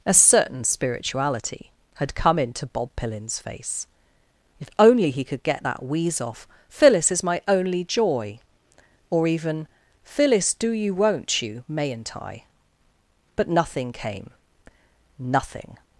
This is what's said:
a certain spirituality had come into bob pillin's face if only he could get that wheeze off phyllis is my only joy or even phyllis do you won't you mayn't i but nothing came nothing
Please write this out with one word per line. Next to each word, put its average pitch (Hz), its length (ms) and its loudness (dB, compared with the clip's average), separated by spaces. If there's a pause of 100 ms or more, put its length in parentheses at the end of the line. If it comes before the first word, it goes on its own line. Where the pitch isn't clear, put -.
a 185 100 2
certain - 480 4
spirituality - 1040 -4 (280)
had - 180 -4
come 170 240 2
into 123 260 -4
bob 123 300 -6
pillin's 110 440 -6
face - 460 -10 (720)
if - 100 -14 (100)
only 220 320 6
he 131 120 -4
could - 220 -8
get - 220 -4
that 131 200 -6
wheeze 160 380 -2
off 117 260 -10 (200)
phyllis 220 440 6
is 180 120 -2
my 175 240 -2
only 185 360 2
joy 123 560 -2 (720)
or 165 160 2
even 160 420 -2 (340)
phyllis 262 500 2
do 226 200 -2
you 214 220 -2
won't 190 460 0
you 117 260 -8
mayn't 139 480 -6
i 98 300 -14 (920)
but 214 120 0
nothing 156 460 -2
came 101 380 -10 (840)
nothing 127 600 -4 (220)